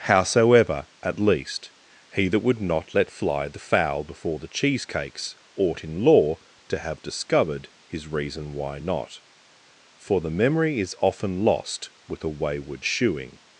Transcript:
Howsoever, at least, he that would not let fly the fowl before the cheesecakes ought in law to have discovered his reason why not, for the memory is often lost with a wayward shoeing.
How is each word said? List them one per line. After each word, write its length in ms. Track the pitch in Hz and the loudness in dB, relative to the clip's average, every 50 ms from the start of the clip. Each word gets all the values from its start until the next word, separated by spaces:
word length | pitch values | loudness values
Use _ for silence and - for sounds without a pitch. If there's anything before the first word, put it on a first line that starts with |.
| - | 4
Howsoever, 800 | - 104 95 92 - - 120 113 117 120 120 110 - 76 69 - _ _ _ - | 4 4 4 4 4 4 4 6 8 8 8 6 6 0 -4 -6 _ _ _ -6
at 160 | 92 82 - | -6 -2 2
least, 540 | 104 104 92 69 65 - - - - - _ _ _ _ - - _ _ | 2 2 2 2 -2 -8 -12 -12 -14 -16 _ _ _ _ -20 -20 _ _
he 160 | - 101 98 | -2 0 0
that 120 | 95 92 107 | 2 2 2
would 200 | 104 123 127 113 | 2 2 0 0
not 360 | 104 87 82 80 - - - | 0 0 0 -2 -2 0 0
let 160 | 98 92 - | 0 0 0
fly 360 | - - - 87 73 71 71 | -2 -4 -2 -2 -2 -2 -4
the 120 | 73 73 | -6 -8
fowl 480 | - - - - 95 82 76 71 73 76 | -14 -4 0 0 2 2 0 -2 -4 -6
before 340 | 78 80 - - 87 78 71 | -8 -14 -6 -4 -4 -4 -4
the 80 | 76 | -8
cheesecakes 880 | - - - - 143 135 120 - - - 82 71 69 - - - - - _ _ _ _ | -10 -6 -2 0 0 0 -2 -6 -6 -6 -6 -6 -6 -10 -12 -12 -12 -12 _ _ _ _
ought 260 | - 98 85 - - | 0 0 0 0 -4
in 220 | - 80 78 87 110 | -8 -8 -6 2 4
law 320 | 151 160 113 78 73 80 - - _ _ _ _ _ | 6 6 8 6 4 -2 -6 -10 _ _ _ _ _
to 100 | - 82 | -8 -6
have 240 | - 82 78 - | -4 -8 -8 -8
discovered 680 | - - - - - - 160 147 110 80 73 69 69 - _ _ _ | -10 -10 -10 -10 -4 0 0 0 2 0 -4 -8 -10 -16 _ _ _
his 220 | _ - 80 76 | _ -10 -10 -8
reason 460 | 76 78 76 73 71 - 80 76 76 | -6 -4 -4 -4 -4 -8 -10 -10 -10
why 260 | 71 71 71 69 71 | -8 -8 -8 -8 -8
not, 440 | 71 71 90 90 71 57 - - - _ _ _ _ _ _ _ _ _ _ _ _ _ _ _ | -8 -4 -4 -4 -4 -4 -8 -14 -20 _ _ _ _ _ _ _ _ _ _ _ _ _ _ _
for 260 | _ - - 101 90 | _ -2 0 0 0
the 80 | 80 80 | 0 -2
memory 500 | 80 87 110 135 156 160 160 156 151 117 | 0 2 2 2 2 2 0 0 0 -2
is 160 | 95 - - - | -4 -4 -2 0
often 420 | - 95 - - - 98 92 92 107 | 0 0 0 0 -6 -4 -2 2 2
lost 460 | 110 85 - - - - - - - _ _ _ | 2 2 2 -2 -10 -10 -12 -12 -16 _ _ _
with 160 | - 82 - - | -12 -10 -6 -6
a 60 | 80 | -6
wayward 560 | 76 71 78 73 73 73 69 73 71 65 - | -4 -2 -4 -2 -2 -4 -6 -10 -12 -6 -6
shoeing. 540 | - - - 127 110 82 69 65 64 64 - _ _ _ | -4 -2 0 0 0 0 -2 -8 -12 -16 -20 _ _ _